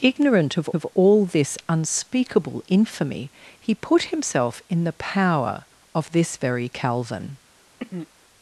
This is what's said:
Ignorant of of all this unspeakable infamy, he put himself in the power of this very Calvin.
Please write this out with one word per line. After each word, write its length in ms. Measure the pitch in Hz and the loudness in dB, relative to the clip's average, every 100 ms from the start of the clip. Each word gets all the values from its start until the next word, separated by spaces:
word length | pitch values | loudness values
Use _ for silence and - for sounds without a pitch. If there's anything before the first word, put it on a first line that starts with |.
Ignorant 560 | 254 254 285 214 147 - | 2 4 4 4 2 -2
of 100 | 151 | -2
of 100 | 160 - | -4 -2
all 320 | - 185 208 190 | 4 6 6 4
this 320 | 160 143 - - | 0 0 -4 -2
unspeakable 920 | 160 156 - - 254 247 214 147 120 - | -2 0 -6 -4 -2 0 0 -2 -10 0
infamy, 640 | 185 220 - 143 90 135 - - - | 2 2 0 -6 -6 -12 -16 -20 -10
he 140 | - | -4
put 300 | 220 - 339 | -4 2 2
himself 580 | - 330 - 139 120 - _ | 2 -6 -2 -2 -2 -4 _
in 180 | 170 | -2
the 80 | 170 | -2
power 760 | - - 196 185 160 117 98 - _ _ | -4 -6 0 2 2 0 -6 -12 _ _
of 160 | 165 - | -6 0
this 260 | 170 165 - | 0 0 -2
very 340 | 127 123 123 | -4 -4 -6
Calvin. 680 | - 127 120 120 104 - 139 _ _ _ _ 226 180 156 _ _ _ | -4 -2 -2 -4 -8 -10 -14 _ _ _ _ -12 -10 -12 _ _ _